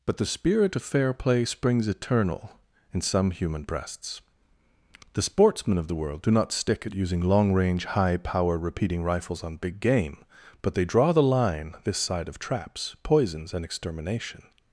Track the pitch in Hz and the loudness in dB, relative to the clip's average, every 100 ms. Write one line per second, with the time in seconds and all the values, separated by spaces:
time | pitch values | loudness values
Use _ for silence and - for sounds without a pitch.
0 | - - 104 - - 110 98 - - 139 | -4 -2 -4 0 0 2 2 0 -2 0
1 | 131 127 127 123 117 - 127 120 107 98 | 0 0 2 2 0 0 2 2 2 -2
2 | - 120 95 - - - _ _ _ 92 | 0 2 2 -2 -10 -20 _ _ _ -4
3 | - 98 95 87 85 78 73 73 - - | 0 2 2 0 -4 -4 -4 -6 -6 -14
4 | - - _ _ _ _ _ _ _ - | -14 -14 _ _ _ _ _ _ _ -20
5 | - - - - 214 190 - 92 80 82 | -8 -4 -2 4 4 4 0 0 0 -4
6 | 76 76 - 113 - - - 107 - 98 | -4 -2 2 2 2 -2 -2 -2 -2 -4
7 | 90 87 90 101 101 95 92 90 - 104 | -2 0 4 6 6 4 4 0 0 0
8 | 92 90 - 92 87 85 85 - 101 85 | 2 0 -2 0 0 0 -4 -2 -2 0
9 | 85 87 - 87 85 80 92 98 110 131 | -2 -2 -4 -8 -8 -6 -8 -2 2 2
10 | 78 - - - - - - - 87 110 | 0 -8 -20 -20 -20 -6 -2 0 2 4
11 | 151 160 135 127 113 78 78 - - - | 6 4 4 4 0 -2 -8 -6 -6 -4
12 | - 90 80 - - 120 82 - - - | -4 -4 -6 -10 -6 -6 -6 -12 -12 -12
13 | - 156 110 80 80 90 82 - 90 80 | 2 2 2 -4 -8 -8 -6 -8 -8 -8
14 | 80 117 - - - _ _ | -6 -6 -8 -16 -20 _ _